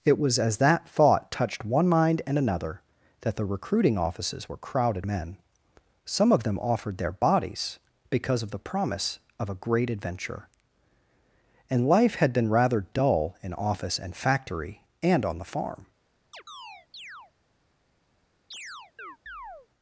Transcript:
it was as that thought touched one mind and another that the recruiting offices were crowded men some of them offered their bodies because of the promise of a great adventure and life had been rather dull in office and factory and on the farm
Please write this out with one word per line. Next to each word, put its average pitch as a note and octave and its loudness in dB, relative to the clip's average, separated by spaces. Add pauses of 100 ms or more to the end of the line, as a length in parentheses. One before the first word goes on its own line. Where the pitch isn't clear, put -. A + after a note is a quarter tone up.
it C#3+ 6
was C3 2
as A2+ 0
that D#3 4
thought C3+ 4
touched - -4
one C3+ 2
mind E3 4
and D3 -2
another F2+ -2 (400)
that A2+ -2
the A2 -2
recruiting A2 0
offices - -4
were - -10
crowded A2+ -2
men F#2+ -4 (680)
some A#3 2
of C#3+ 4
them G#2 0
offered G#2+ -2
their F2 -2
bodies B2 0 (320)
because B2 0
of G#2 -6
the G2+ -6
promise C3 -4 (220)
of G#2 -2
a G2 -6
great A#2 0
adventure G2+ -8 (1300)
and B2 2
life G#3 4
had C3 2
been A#2 2
rather A#2 4
dull G2 2
in F2+ -6
office - -2
and F#2 -10
factory G#2 -4 (200)
and E3 2
on E2 -2
the E2+ -10
farm - -8 (4000)